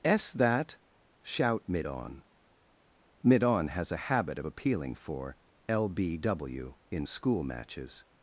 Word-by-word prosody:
"'S 210 0 +4
that?" 120 -1 +3 0.4
shout 115 -2 +1
mid 85 -4 -1
on. 60 -3 -8 1.0
Mid 125 0 +8
on 110 -11 +4
has - - -4
a - - -1
habit - - 0
of - - -5
appealing 65 -3 -2
for 65 +1 -8 0.3
l. 110 -1 +2
b. 90 -3 -2
w. 65 -4 -3 0.2
in 75 - -3
school 70 - 0
matches. 65 0 -9
80 Hz, 140 wpm, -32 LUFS, -, 1.0 s, Mid